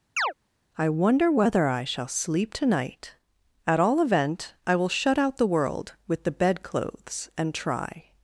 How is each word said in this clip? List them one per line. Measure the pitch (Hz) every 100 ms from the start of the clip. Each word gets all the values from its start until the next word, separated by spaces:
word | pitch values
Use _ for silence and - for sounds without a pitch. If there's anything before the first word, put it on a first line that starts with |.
| _ - - - _ _ _ -
"I | 160
wonder | 156 190 269 339
whether | 285 220 202 147
I | 127
shall | 131 - 120
sleep | - - 160 220
to | - 269
night! | 165 123 - - - _ _ _ _ -
At | 165
all | 190 294
event, | 302 180 139 170 - _ -
I | 180
will | 180
shut | - 269 269
out | 277 262
the | 220
world | 165 139 - - - -
with | 165
the | 175
bedclothes, | 143 180 185 - 131 - - - - - -
and | 160
try." | - 165 123 - 165 _ _